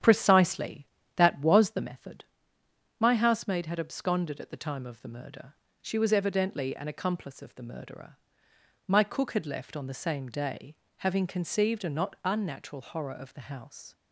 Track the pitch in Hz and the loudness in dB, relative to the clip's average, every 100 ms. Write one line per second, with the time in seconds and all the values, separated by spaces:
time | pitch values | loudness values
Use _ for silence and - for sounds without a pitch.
0 | - 214 - 190 175 - 151 - - _ | 8 6 8 8 6 0 -8 -8 -18 _
1 | _ - 175 160 147 196 208 - 123 123 | _ 6 6 6 6 6 6 -2 -6 -10
2 | - - - _ _ _ _ _ _ _ | -16 -18 -20 _ _ _ _ _ _ _
3 | 226 240 233 220 - 180 160 170 156 - | 2 4 2 2 -2 -4 -2 -6 -6 -6
4 | - 180 165 135 - - 156 139 123 117 | -2 0 -2 -6 -10 -8 -6 -6 -8 -10
5 | 123 120 127 127 143 _ _ _ - 220 | -12 -12 -12 -14 -18 _ _ _ -4 0
6 | 214 208 190 190 190 - 135 131 147 143 | 2 2 2 0 -2 -2 -6 -4 -8 -4
7 | 185 180 - - 127 - 120 123 - - | -2 -2 -6 -14 -16 -12 -12 -10 -12 -14
8 | - - _ _ _ _ _ _ - 202 | -16 -20 _ _ _ _ _ _ 2 2
9 | 208 - 269 - 151 135 - 151 131 135 | 4 0 0 -2 -2 -6 -6 -8 -6 -4
10 | 170 143 131 147 143 - 139 - _ _ | -4 -4 -4 -4 -4 -6 -12 -20 _ _
11 | 190 190 185 175 170 - 214 226 165 147 | 0 0 0 -2 -2 0 0 0 -4 -2
12 | 190 - 180 214 196 139 - 143 - 165 | -4 -4 -4 -2 -4 -6 -10 -12 -10 -8
13 | 139 131 135 - 117 120 113 - - _ | -6 -8 -12 -14 -10 -12 -12 -18 -20 _
14 | _ | _